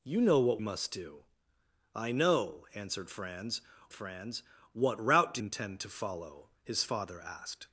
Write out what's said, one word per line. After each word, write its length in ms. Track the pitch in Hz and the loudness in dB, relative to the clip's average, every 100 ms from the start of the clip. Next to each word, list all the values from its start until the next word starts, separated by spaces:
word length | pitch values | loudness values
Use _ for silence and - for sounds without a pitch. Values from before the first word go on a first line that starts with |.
"You 160 | 123 196 | 0 4
know 200 | 233 147 | 8 8
what 200 | 123 107 | 6 2
must 340 | 107 90 - | -2 -4 -6
do?" 320 | 98 82 73 _ _ _ _ _ _ _ 110 | -6 -10 -14 _ _ _ _ _ _ _ -6
"I 160 | 117 | -2
know," 540 | 127 170 156 90 76 - | 4 4 4 2 -6 -12
answered 360 | 104 98 - 87 | -10 -6 -6 -8
Franz 520 | - 92 90 113 110 - - - | -10 -8 -8 -8 -8 -10 -20 -20
Franz. 500 | - 98 92 107 120 _ - _ | -12 -10 -8 -10 -10 _ -20 _
"What 280 | 113 127 110 | -2 -2 0
route 300 | 110 160 175 | 6 6 6
do 100 | 131 | -2
intend 420 | 104 - 107 95 | -6 -6 -8 -8
to 100 | 101 | -12
follow?" 580 | - 104 87 80 73 - _ | -6 -6 -6 -10 -14 -20 _
his 200 | - 110 | -6 -4
father 380 | - 113 92 87 | -2 -4 -6 -10
asked. 460 | 82 85 - - - | -12 -12 -12 -14 -16